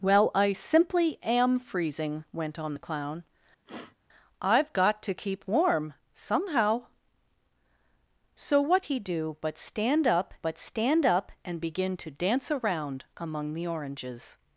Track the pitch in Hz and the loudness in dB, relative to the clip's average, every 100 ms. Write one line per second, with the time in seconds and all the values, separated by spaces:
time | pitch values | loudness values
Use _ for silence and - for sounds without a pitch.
0 | 190 202 214 196 202 196 - 320 339 359 | 6 6 6 4 2 0 4 4 4 2
1 | 330 - - 240 247 254 - 185 165 147 | 0 -2 0 2 2 0 -2 -2 -2 -2
2 | 151 151 - 165 156 151 156 147 - 151 | -4 -4 -8 -6 -6 -6 -6 -8 -6 -6
3 | 143 160 - _ _ _ _ - - _ | -4 -8 -12 _ _ _ _ -16 -16 _
4 | _ - _ _ 190 233 285 - 190 214 | _ -20 _ _ 2 2 2 2 2 0
5 | - 185 202 190 - 233 359 165 151 - | -6 -4 -4 -6 0 2 2 0 -2 -10
6 | _ - - 226 392 294 208 233 - _ | _ -20 -2 -2 0 0 2 0 -4 _
7 | _ _ _ _ _ _ _ _ _ _ | _ _ _ _ _ _ _ _ _ _
8 | _ _ _ - - 285 285 370 - 262 | _ _ _ -16 2 2 4 2 2 -6
9 | 196 170 160 151 156 - - - 220 311 | -2 -2 -2 -4 -6 -6 -8 -2 2 2
10 | 277 175 196 - 165 - - - 233 330 | 4 2 0 -6 -6 -6 -8 -2 2 4
11 | 277 180 - - - 170 165 160 185 185 | 4 2 -2 -16 -10 -4 -4 -2 -2 -2
12 | 165 143 180 262 - 285 220 165 147 135 | -8 -4 0 0 -2 -2 0 -2 -4 -6
13 | - - 165 156 151 160 170 165 143 135 | -10 -10 -6 -4 -4 -4 -4 -4 -6 -8
14 | 127 120 - - _ | -8 -10 -14 -18 _